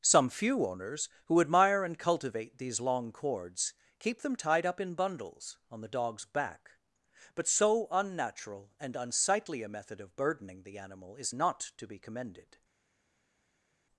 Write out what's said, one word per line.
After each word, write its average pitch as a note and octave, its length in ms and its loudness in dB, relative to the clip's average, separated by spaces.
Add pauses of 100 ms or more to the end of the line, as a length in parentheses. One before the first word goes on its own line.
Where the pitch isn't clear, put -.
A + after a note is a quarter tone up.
Some C3+ 280 8
few A3 360 0
owners, F#2+ 440 -6 (180)
who E3 120 6
admire F#3 440 6
and E3+ 140 -6
cultivate B2+ 600 -2
these A#2+ 240 -4
long B2 300 0
cords, F#2 640 -4 (260)
keep A#3 220 -4
them C#4 140 -2
tied E3 300 2
up F3+ 160 -2
in F3+ 140 -4
bundles D#3+ 640 -6 (100)
on A2+ 120 -12
the A2 60 -10
dog's A#2 380 -4
back, - 520 -6 (580)
but E3 120 -2
so G#3+ 440 4
unnatural C#3 880 -4
and B2+ 160 -8
unsightly C#3+ 680 0
a G#2 80 -8
method G#2 320 -10
of G2 140 -16
burdening G#2+ 480 -2
the G2 160 -14
animal F#2+ 380 -14
is A#2+ 180 -6
not D3+ 260 0 (180)
to A2 100 -12
be G2+ 120 -14
commended. A#2 600 -12 (1400)